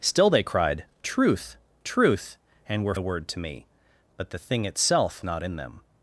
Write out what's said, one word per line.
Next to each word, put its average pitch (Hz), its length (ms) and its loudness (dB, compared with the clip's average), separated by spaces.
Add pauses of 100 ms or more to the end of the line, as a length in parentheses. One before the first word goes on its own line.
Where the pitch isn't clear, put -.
Still - 280 4
they 131 140 4
cried, 78 420 0 (180)
"Truth, - 520 0 (280)
Truth," - 540 2 (300)
and 104 160 -2
were 101 120 0
the 92 80 -4
word 87 280 -4
to 92 100 -8
me. 76 260 -10 (500)
But - 140 -10
the - 80 -10
thing 113 280 -2
itself 107 600 0
not 85 200 -4
in 90 120 -6
them. 64 260 -12 (220)